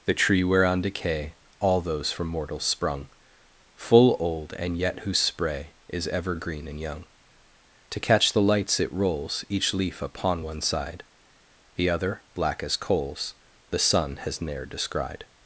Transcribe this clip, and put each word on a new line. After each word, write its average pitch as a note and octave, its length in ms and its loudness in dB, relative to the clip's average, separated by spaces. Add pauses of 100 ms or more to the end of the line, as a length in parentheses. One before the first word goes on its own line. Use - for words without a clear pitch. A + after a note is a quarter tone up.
The F#2+ 80 2
tree F#2 300 4
whereon F#2 380 4
decay D#2+ 540 -4 (240)
All F#2 220 4
those D#2+ 300 -4
from E2+ 160 -4
mortals D#2 360 -4
sprung, C#2+ 460 -2 (680)
Full A#2+ 440 8
old, D#2+ 340 -4
and F2 240 -4
yet F2+ 220 -2
whose F#2+ 200 -2
spray D2 540 -2 (160)
Is E2+ 180 -4
ever F2 280 -2
green D#2 320 -8
and D2+ 120 -8
young; D#2 260 -8 (840)
To - 100 -6
catch - 340 4
the G#2+ 100 4
lights, G2+ 380 4
it F2+ 140 0
rolls E2 560 -2
Each G2 240 0
leaf F#2+ 280 -2
upon E2+ 440 -2
one D#2+ 180 -6
side; - 420 -4 (720)
The F2 140 2
other, F#2 340 -2 (100)
black D#2 300 -2
as D2 120 -2
coals, - 600 -2 (340)
The E2+ 100 -2
sun E2 380 0
has - 240 -8
ne'er D2 240 -6
descried. - 600 -6 (200)